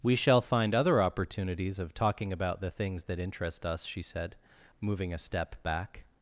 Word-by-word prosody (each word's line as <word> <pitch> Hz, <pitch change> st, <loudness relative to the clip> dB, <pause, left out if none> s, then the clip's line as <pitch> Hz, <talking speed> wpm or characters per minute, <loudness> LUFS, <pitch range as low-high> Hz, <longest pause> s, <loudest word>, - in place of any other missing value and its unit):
"We 125 Hz, +2 st, +6 dB
shall 125 Hz, 0 st, +7 dB
find 115 Hz, -3 st, +2 dB
other -, -, +6 dB
opportunities 95 Hz, 0 st, -1 dB
of 85 Hz, -4 st, -6 dB
talking 105 Hz, -2 st, 0 dB
about 95 Hz, +1 st, -2 dB
the 95 Hz, -, -3 dB
things 95 Hz, -2 st, -4 dB
that 90 Hz, 0 st, -5 dB
interest 90 Hz, -2 st, -5 dB
us," 85 Hz, 0 st, -2 dB
she -, -, -5 dB
said, -, -, -6 dB, 0.4 s
moving 100 Hz, -4 st, -2 dB
a 85 Hz, -, -5 dB
step 75 Hz, -, -3 dB
back. -, -, -4 dB
95 Hz, 185 wpm, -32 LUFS, 90-105 Hz, 0.4 s, shall